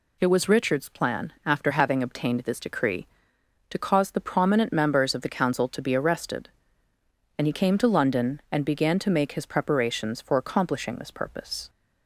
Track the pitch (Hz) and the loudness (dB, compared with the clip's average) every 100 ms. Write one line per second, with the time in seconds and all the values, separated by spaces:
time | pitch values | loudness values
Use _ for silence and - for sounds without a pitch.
0 | _ _ 185 185 - 220 - 147 - - | _ _ 2 4 4 2 4 -2 -2 -2
1 | 127 120 165 _ 160 147 147 143 135 131 | -2 -2 -6 _ -2 2 2 2 2 2
2 | 123 - 123 120 120 123 - - 113 90 | -2 -4 -2 -2 -4 -6 -8 -2 -2 -2
3 | - _ _ _ _ _ _ - - 196 | -10 _ _ _ _ _ _ -8 2 2
4 | 196 196 - - 185 214 226 160 151 139 | 2 -4 -2 0 2 2 2 2 2 2
5 | 131 127 139 - 127 127 127 - 131 127 | 0 -2 -6 -2 0 0 -2 -2 -2 0
6 | 156 170 - - - _ _ _ _ _ | 0 -2 -4 -10 -10 _ _ _ _ _
7 | _ _ _ - 147 151 190 202 247 185 | _ _ _ -2 -2 2 2 4 4 4
8 | 135 127 120 147 _ 151 143 147 156 185 | 4 2 -2 -4 _ -4 -2 0 0 0
9 | - 165 143 - - 156 - 143 117 - | 0 0 0 -4 -4 -4 0 0 0 -4
10 | 110 117 - 135 - 202 180 - - - | -6 -8 -2 -2 0 -2 0 -4 -6 -10
11 | - - - - - - - _ _ _ | -12 -8 -8 -8 -12 -12 -12 _ _ _